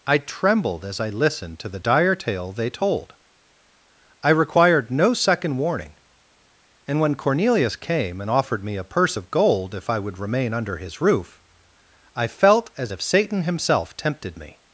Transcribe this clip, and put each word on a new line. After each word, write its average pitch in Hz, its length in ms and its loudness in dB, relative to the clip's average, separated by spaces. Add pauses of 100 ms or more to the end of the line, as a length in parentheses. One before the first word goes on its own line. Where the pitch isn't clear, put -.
I 147 100 4
trembled 143 640 0
as 98 160 -8
I 110 100 -2
listened 104 500 -2
to 110 100 -10
the 95 100 -10
dire 156 380 2
tale 95 380 -6
they 117 160 -4
told; 175 460 -4 (1080)
I 143 60 4
required 156 600 4
no 160 220 2
second 170 460 0
warning; 127 380 -4 (920)
and 151 140 0
when 147 140 2
Cornelius 147 600 2
came 98 460 -4
and 104 80 -6
offered 117 340 0
me 104 140 -4
a 95 120 -8
purse 175 280 0
of 92 160 -8
gold 104 420 2
if 95 160 -8
I 113 80 0
would 98 220 -6
remain 113 340 -2
under 104 240 -6
his 85 240 -10
roof, 147 400 0 (720)
I 117 120 -2
felt 214 500 4
as 117 160 -6
if 92 100 -8
Satan 202 420 0
himself 156 520 -2
tempted 143 420 -6
me. 76 220 -16 (140)